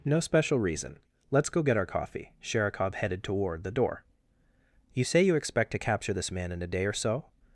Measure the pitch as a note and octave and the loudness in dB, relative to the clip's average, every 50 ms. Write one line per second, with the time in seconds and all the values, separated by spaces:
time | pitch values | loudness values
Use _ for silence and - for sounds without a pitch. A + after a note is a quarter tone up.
0 | _ C#3+ D3 E3 E3 - - D#3+ D#3 - D3+ B2 G#2 F2 D#2 D2+ - C2 D2 - | _ 2 0 0 2 2 2 2 4 4 2 2 2 0 0 -2 -6 -12 -14 -18
1 | _ _ _ _ _ _ C#3 C#3 D3 - - F3 D3+ C#3 A#2 G#2 F#2 - - D#2+ | _ _ _ _ _ _ 2 2 2 2 -2 0 2 4 2 2 0 0 -2 -4
2 | - - - - - - - _ - - - A#2 G#2+ G2+ - - F#2+ G2 G2 - | -4 -4 -8 -12 -12 -12 -20 _ -10 -2 0 0 0 0 0 -2 -2 -2 -2 -2
3 | - G2+ F#2 F#2 - - G2 G2 G2 F2+ E2 D#2+ F2+ F#2+ A#2 C3 A#2 F2 - - | -2 -2 -4 -4 -4 -4 -2 -2 -2 -2 -4 -6 -8 -4 0 2 2 2 0 -6
4 | _ _ _ _ _ _ _ _ _ _ _ _ _ _ _ _ _ _ - B2+ | _ _ _ _ _ _ _ _ _ _ _ _ _ _ _ _ _ _ -2 -2
5 | B2+ - - E3+ F#3+ F#3+ E3+ D3 - - - A#2 A2+ - - G#2 - - G#2+ G2 | -2 2 4 4 6 6 4 2 0 0 0 0 0 0 -4 -4 0 0 -2 0
6 | - - G2 F#2+ F#2 - F#2 F2+ F2+ F2 F2 F2 F2 F2 F#2 F#2 F#2+ G2+ G#2 - | -2 -4 -4 -2 -4 -4 -6 -6 -6 -6 -6 -6 -6 -4 -2 0 0 0 -2 -2
7 | - A2+ A2 C#3 - - _ _ _ _ _ | -2 0 -2 -2 -4 -10 _ _ _ _ _